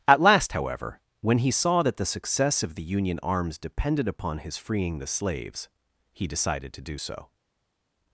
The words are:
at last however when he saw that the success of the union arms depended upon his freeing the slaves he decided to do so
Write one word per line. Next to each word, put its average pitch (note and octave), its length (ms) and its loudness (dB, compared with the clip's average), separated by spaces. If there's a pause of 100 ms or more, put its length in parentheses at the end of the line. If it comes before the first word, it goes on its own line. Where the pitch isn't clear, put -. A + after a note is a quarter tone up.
at C#3+ 140 8
last F#3+ 320 6
however - 460 -4 (220)
when A#2 180 4
he B2+ 120 2
saw F3 320 2
that C3+ 160 2
the G2 80 -2
success - 580 0
of D#2+ 100 -6
the E2+ 80 -8
union F#2 400 0
arms F2 360 -2
depended C#3+ 500 -2
upon D#2+ 320 -4
his D#2 160 -10
freeing F2+ 420 -2
the C2 80 -8
slaves C2+ 640 -6 (460)
he G2 120 -4
decided C#2+ 480 -4
to C2+ 80 -16
do C#2+ 160 -8
so - 340 -10 (840)